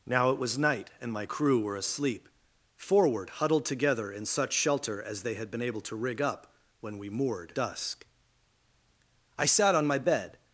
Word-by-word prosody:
Now 125 +1 +3
it 135 - -2
was 125 0 -1
night 150 -1 +1
and 120 -2 -7
my 105 -2 -5
crew 135 +2 +1
were 100 -1 -4
asleep, 110 +5 -2 0.5
forward, 200 +1 +2
huddled 155 -1 +1
together 135 -7 0
in 105 +1 -10
such 135 +5 0
shelter 115 -9 +1
as 105 -3 -7
they 110 - -3
had 110 0 -9
been 115 - -6
able 120 -3 -4
to 110 - -7
rig 120 +1 -4
up - - -3 0.3
when 105 -1 -10
we 100 0 -10
moored 115 -7 -4
dusk. - - -4 1.3
I - - +1
sat 200 -2 +7
on 155 -2 +3
my 140 -1 +2
bed. 130 - 0
125 Hz, 180 wpm, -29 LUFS, 105-140 Hz, 1.3 s, sat